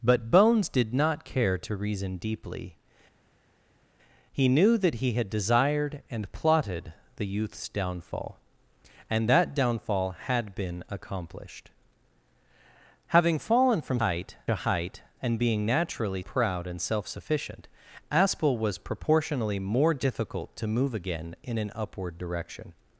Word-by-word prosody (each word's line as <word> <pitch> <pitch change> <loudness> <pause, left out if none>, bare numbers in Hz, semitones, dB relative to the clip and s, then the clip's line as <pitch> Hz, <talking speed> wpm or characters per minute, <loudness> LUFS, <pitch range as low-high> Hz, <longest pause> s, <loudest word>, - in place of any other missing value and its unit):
But 115 -1 +3
Bones 210 +1 +7
did 120 -3 0
not 150 +3 +1
care 100 -8 +1
to 105 - -5
reason 100 -2 -4
deeply. 110 +3 -7 1.6
He 135 -2 +3
knew 190 - +6
that 180 - +2
he 125 0 -1
had 115 -4 -1
desired 140 +8 +2
and 110 -5 -5
plotted 105 - +1 0.2
the 105 - -3
youth's 105 +2 -4
downfall, 90 -4 -5 0.7
and 110 0 +1
that 160 +2 +5
downfall 105 -8 0
had 120 -6 -1
been 90 -3 -5
accomplished. 90 -3 -9 1.4
Having 170 -2 +5
fallen 245 -3 +4
from 130 -4 -2
height 90 - -1
a - - 0
height, 85 -3 -2 0.2
and 115 -2 -1
being 115 -3 +1
naturally 115 - 0
proud 95 -2 -1
and 90 -1 -7
self 105 +3 -1
sufficient, 155 -2 -4 0.4
Aspel 155 -5 +3
was 110 -4 -1
proportionally 145 -10 0
more 125 +12 +3
difficult 115 - -3
to 110 - -4
move 120 +3 0
again 85 -4 -5
in 115 -3 -3
an 105 -2 -3
upward 95 -6 -6
direction. 85 -1 -7
110 Hz, 130 wpm, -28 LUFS, 95-140 Hz, 1.6 s, Bones